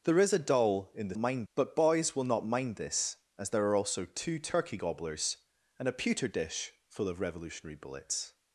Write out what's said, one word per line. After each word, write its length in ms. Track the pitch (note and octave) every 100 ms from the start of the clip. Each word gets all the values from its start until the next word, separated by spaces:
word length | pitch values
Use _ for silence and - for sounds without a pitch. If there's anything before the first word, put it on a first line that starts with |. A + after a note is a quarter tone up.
There 140 | - E3
is 160 | G3
a 60 | G3+
doll 520 | C#3+ C3 A2 G2 F#2+
in 140 | - G2+
the 60 | G#2
mind, 300 | A#2+ C3 G#2
but 200 | - B2+
boys 400 | - D#3+ E3 D#3+
will 100 | C3+
not 220 | B2+ A2 G#2+
mind 300 | B2 C3 G2
this 400 | D2 - - - _ -
as 100 | G2
there 180 | A2 G#2
are 80 |
also 300 | G#2 G2+ -
two 340 | F2+ - - D#3+
turkey 380 | - F3 D#3+
gobblers 640 | G2+ F2 - E2 D#2 - - _ _ _ _
and 100 | C3
a 40 |
pewter 340 | - A#3 - A2+
dish 460 | F#2 D#2+ - - _ _
full 200 | - G2
of 120 | F2
Revolutionary 560 | F#2 E2 E2 - D#2+ D2+
bullets. 580 | C#2 C2+ - - - _ _